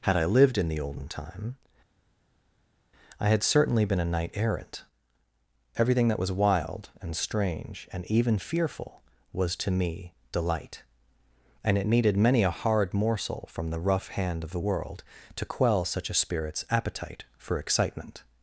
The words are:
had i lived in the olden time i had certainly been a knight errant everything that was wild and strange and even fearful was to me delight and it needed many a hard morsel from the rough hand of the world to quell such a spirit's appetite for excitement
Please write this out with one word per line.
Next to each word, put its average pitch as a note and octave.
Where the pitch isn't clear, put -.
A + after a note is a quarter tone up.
had F#2
i E2
lived B2
in F2+
the D#2
olden C#2
time F2+
i G#2+
had G#2+
certainly B2
been G2
a F2
knight E2+
errant -
everything A#2+
that A2+
was F#2+
wild F#2+
and E2
strange F2+
and F2+
even A2+
fearful -
was F#2
to -
me F2
delight E2+
and G2+
it G2
needed A2
many A2+
a F2
hard G#2+
morsel G#2+
from E2
the E2
rough F#2+
hand F2
of D#2+
the F2+
world F#2
to -
quell A2
such -
a -
spirit's D#2
appetite -
for -
excitement -